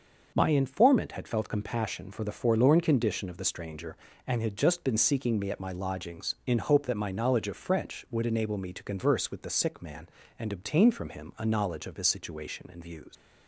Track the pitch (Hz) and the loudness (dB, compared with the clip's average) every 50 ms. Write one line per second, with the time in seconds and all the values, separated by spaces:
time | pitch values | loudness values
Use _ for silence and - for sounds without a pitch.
0 | _ _ _ _ _ _ _ - - 160 151 139 135 127 - - 226 277 285 - | _ _ _ _ _ _ _ 2 4 4 4 2 2 0 4 6 6 6 8 6
1 | - - - - - - - 110 107 - - 104 101 - - 117 113 - - - | 2 -2 -6 -10 -6 -2 -2 -2 -2 0 -4 -4 -4 -2 -2 -2 -2 -2 -4 -10
2 | 82 95 101 - 107 101 - - - 120 113 110 123 135 151 170 165 - 147 117 | -10 -10 -6 -4 -4 -4 -4 0 2 2 4 6 6 8 6 6 4 4 2 4
3 | 120 104 - - - 90 85 82 87 - - - 82 80 78 76 82 80 80 _ | 2 0 0 -2 -6 -6 -6 -4 -4 -4 -4 -4 -8 -8 -8 -8 -10 -10 -12 _
4 | - - - - _ - 127 117 110 113 101 - 143 147 - - _ 135 110 107 | -20 -20 -20 -14 _ -2 -2 0 0 -2 0 2 2 2 2 2 _ 0 2 2
5 | - - 143 131 - 123 113 104 98 98 - - 92 92 92 90 95 92 95 92 | 2 2 0 2 2 0 0 2 0 -2 -4 -4 -4 -6 -4 -2 -2 -2 -2 -4
6 | - 87 85 85 - - - _ _ - 123 113 - - 147 143 143 - 117 104 | -6 -8 -10 -8 -8 -10 -10 _ _ 0 0 0 4 4 4 4 4 2 -2 -2
7 | 104 101 95 101 117 127 131 113 98 101 92 - - - 185 170 - - - - | -2 -2 -2 0 0 2 2 2 0 -2 -6 -8 -2 0 0 0 0 -6 -12 -14
8 | - _ 117 113 113 120 113 113 110 104 107 98 95 90 90 - - - 101 95 | -12 _ -2 -2 0 0 0 0 0 0 -2 -4 -4 -6 -8 -10 -8 -6 -6 0
9 | 117 143 131 - - - - 87 - 85 - - - 160 160 - 82 78 73 - | 0 0 0 0 -2 -6 -8 -8 -8 -6 -4 -2 -2 -2 -4 -6 -12 -10 -10 -12
10 | - - _ - - - _ - 117 107 98 90 - - - 156 208 240 220 - | -14 -16 _ -20 -20 -20 _ -6 -4 -4 -4 -6 -6 0 4 6 6 6 6 2
11 | 82 76 - - 76 - - - 110 110 110 107 104 92 82 76 - 98 85 - | -6 -8 -8 -10 -12 -12 -8 -4 0 0 2 2 0 -2 -4 -6 -8 -10 -8 -4
12 | 92 - - 95 - - 80 78 78 78 - - - - - 85 82 85 85 78 | -2 -2 -2 -2 -6 -10 -8 -8 -8 -8 -10 -12 -12 -14 -14 -12 -12 -10 -12 -12
13 | - - - - _ _ _ _ _ | -12 -16 -20 -20 _ _ _ _ _